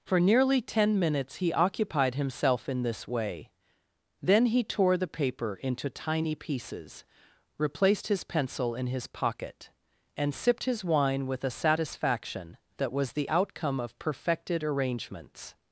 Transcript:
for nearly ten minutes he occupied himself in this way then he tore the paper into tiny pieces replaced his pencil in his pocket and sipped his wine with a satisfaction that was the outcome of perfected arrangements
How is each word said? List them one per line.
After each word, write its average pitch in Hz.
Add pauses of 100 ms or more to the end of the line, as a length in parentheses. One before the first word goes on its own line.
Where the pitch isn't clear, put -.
for 185
nearly 254
ten 214
minutes 151
he 175
occupied 160
himself 135
in 127
this 117
way 107 (720)
then 208
he 233
tore 185
the 175
paper 123
into 131
tiny 160
pieces 117 (540)
replaced 190
his 202
pencil 131
in 127
his 127
pocket - (460)
and 147
sipped -
his 240
wine 139
with 131
a 131
satisfaction 131 (200)
that 131
was 135
the 147
outcome 151
of 120
perfected 160
arrangements 127 (180)